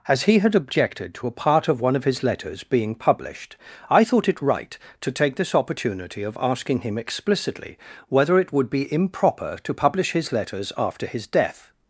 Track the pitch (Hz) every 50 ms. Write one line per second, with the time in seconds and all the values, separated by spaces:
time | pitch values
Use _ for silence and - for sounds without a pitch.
0 | _ - 139 127 - 208 220 208 190 226 214 190 139 - - 160 123 - - -
1 | 92 95 - - - 120 - - - 156 147 156 - - 147 117 120 127 131 139
2 | 127 139 127 - - 123 101 - - 80 90 - - _ - 120 110 107 113 -
3 | - 156 120 - 65 69 - - - - - _ - - - - - - 135 196
4 | 226 - 254 220 - 202 170 - 143 135 113 76 - _ - - - - - _
5 | - 143 123 - 151 143 139 - 180 - - 151 127 - - - - 120 98 92
6 | 90 85 - 104 101 107 110 - 127 127 131 - - - 135 110 - 113 104 113
7 | 117 - - - _ 202 202 185 - - - - - 82 - _ - - - -
8 | - _ 127 135 143 151 180 185 180 - - 139 131 - - 139 135 - 151 156
9 | 190 185 - - 202 160 - - 82 78 85 - _ - - - - 147 147 185
10 | 165 - - 170 151 - 131 110 95 - - 95 101 - - - 120 92 - -
11 | - - - 120 101 _ - 175 110 - - - - _ _ _ _